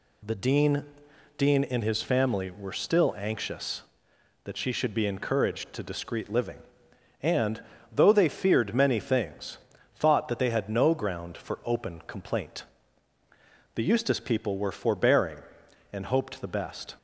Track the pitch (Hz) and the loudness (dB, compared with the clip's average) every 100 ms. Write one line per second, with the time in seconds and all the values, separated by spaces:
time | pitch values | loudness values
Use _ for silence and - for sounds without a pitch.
0 | _ _ 104 107 127 143 147 143 143 - | _ _ -8 -2 2 4 4 2 -4 -20
1 | - - _ - 143 139 139 123 107 107 | -20 -20 _ 0 4 4 2 0 0 -2
2 | - 127 131 101 95 92 98 - - - | 0 2 2 0 -4 -6 -10 -8 0 2
3 | 147 98 104 110 - 76 - - - _ | 2 0 -6 -4 -6 -8 -8 -10 -12 _
4 | _ _ _ _ - - 131 120 120 104 | _ _ _ _ -12 -6 -4 -2 -2 0
5 | 104 98 - 139 110 87 - - 92 95 | -2 -2 -2 0 0 -2 -10 -10 -8 -8
6 | - 113 - 113 110 73 - _ _ _ | -6 -6 -2 -2 -2 -12 -20 _ _ _
7 | _ _ 151 165 107 107 - - - 113 | _ _ 0 0 0 -2 -10 -20 -6 6
8 | 180 208 165 - 190 151 104 117 139 113 | 6 8 4 2 4 4 4 2 2 2
9 | - 131 87 - - - _ _ _ _ | 0 0 0 -8 -16 -16 _ _ _ _
10 | 156 139 - 117 127 113 95 110 143 156 | 4 4 0 -2 0 0 0 2 2 2
11 | 101 87 85 85 - 104 - 120 - 85 | -2 -4 -8 -12 -8 -8 -2 -2 -4 -10
12 | - 95 - 113 80 - - _ _ _ | -12 -12 -4 -4 -4 -14 -18 _ _ _
13 | _ _ _ _ _ _ _ - 120 226 | _ _ _ _ _ _ _ -4 0 0
14 | - 117 - 110 107 98 101 - 120 98 | 2 -2 -2 -2 -2 -4 -4 -2 -2 2
15 | 117 139 87 73 - - - _ _ 101 | 4 4 2 -6 -18 -20 -20 _ _ -10
16 | 95 135 131 - 92 101 87 - - - | -2 -2 -2 -10 -6 -4 -6 -10 -16 -16